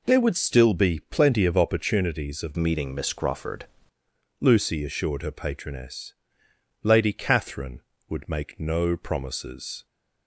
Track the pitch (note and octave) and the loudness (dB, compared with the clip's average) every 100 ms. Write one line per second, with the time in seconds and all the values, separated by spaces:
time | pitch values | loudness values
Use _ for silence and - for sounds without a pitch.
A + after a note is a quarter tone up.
0 | - C4 A#3 F3+ - A#2+ A#2 F#2 F#2+ D#2+ | 4 4 4 0 2 6 6 4 2 0
1 | _ - C#3+ A2 F2+ F2+ E2+ - - G#2+ | _ 2 4 4 2 4 2 0 0 0
2 | F2+ D2+ D2 D2+ D#2+ D#2 E2 D#2 C#2 C2+ | 0 -2 -6 -6 -6 -2 0 0 -4 -4
3 | C2+ - C#2+ C2+ - G1+ - _ _ _ | -6 -2 -2 -2 -8 -10 -14 _ _ _
4 | _ _ _ _ C3+ A2+ - D#2+ C#2+ - | _ _ _ _ 4 4 2 -4 -6 -4
5 | E2 C#2+ D#2 - D2+ C#2 - C#2 B1 - | -4 -4 -6 -6 -6 -6 -8 -10 -12 -16
6 | - _ _ _ _ _ _ _ G#2+ A2+ | -18 _ _ _ _ _ _ _ 4 4
7 | G#2+ - - B2 - - C2+ B1 _ _ | 4 -4 0 0 0 -10 -10 -10 _ _
8 | _ D#2 - D2+ D2 - D#2 E2+ F2 F2 | _ -8 -4 -6 -6 -6 -2 0 0 -2
9 | - D2+ C2 - C2 B1+ - - _ _ | -2 -4 -4 -10 -12 -14 -14 -14 _ _
10 | _ _ | _ _